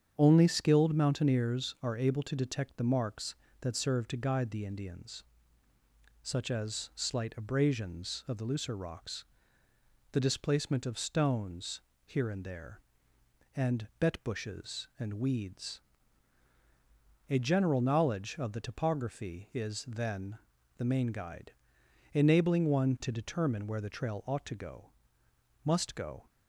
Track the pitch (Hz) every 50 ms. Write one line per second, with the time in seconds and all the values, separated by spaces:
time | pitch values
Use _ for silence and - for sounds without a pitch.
0 | _ _ _ - 147 147 160 165 170 170 - - - 156 151 151 156 160 156 156
1 | 151 143 143 - 156 143 131 127 120 117 120 127 131 - - _ - 123 113 113
2 | 131 135 131 143 139 - 151 131 127 127 - - 139 - - - 120 120 131 131
3 | 117 104 - - - - - _ _ _ _ _ - 127 113 - - 139 131 123
4 | 113 - - 123 117 135 131 131 127 110 110 107 104 98 98 98 98 92 87 85
5 | - - - - - _ _ _ _ _ _ _ _ _ _ _ _ _ _ _
6 | _ - _ _ _ - - 127 - - 127 113 107 107 107 - - - _ -
7 | - - - 123 113 113 - - 107 107 131 135 143 147 135 110 104 90 85 85
8 | 90 - - - - - 123 104 110 117 135 151 - - 113 98 92 85 80 82
9 | _ - - - - _ _ _ _ _ _ _ _ _ _ _ _ _ _ _
10 | _ _ - 139 131 135 - - - - 147 147 - - 143 123 - 131 113 -
11 | - - - 160 151 139 127 113 104 92 87 87 - - - - _ _ _ _
12 | _ _ - 147 123 110 101 95 92 95 92 85 80 - - - _ _ _ _
13 | _ _ _ _ _ _ _ _ _ _ _ 143 131 123 123 117 107 - _ _
14 | 165 165 - - _ 120 104 - - 113 92 90 - - - - - _ _ -
15 | 120 107 101 104 123 135 131 117 101 92 - - - - - - _ _ _ _
16 | _ _ _ _ _ _ _ _ _ _ _ _ _ _ _ _ _ _ _ _
17 | _ _ _ _ _ - 139 131 120 123 170 196 196 170 139 127 123 131 139 156
18 | 170 135 107 95 98 - - - 135 110 104 117 - - - - 156 160 160 147
19 | 123 110 - - 110 92 85 90 101 _ - 131 110 107 104 - - 123 113 113
20 | 120 113 104 95 95 98 107 - _ _ _ _ _ _ _ - 120 120 131 131
21 | 127 120 107 110 90 87 80 - - - _ _ _ _ _ _ _ _ _ _
22 | _ _ - 147 143 151 156 170 165 175 170 170 170 151 143 135 131 131 131 -
23 | - 135 117 113 110 - - 170 165 147 117 104 104 104 110 110 104 101 - -
24 | - 117 104 101 - - 135 143 - - 110 98 98 80 64 58 - - _ _
25 | _ _ _ _ _ _ _ _ _ _ _ _ _ 147 165 175 - - - -
26 | 92 76 65 - - _ _ _ _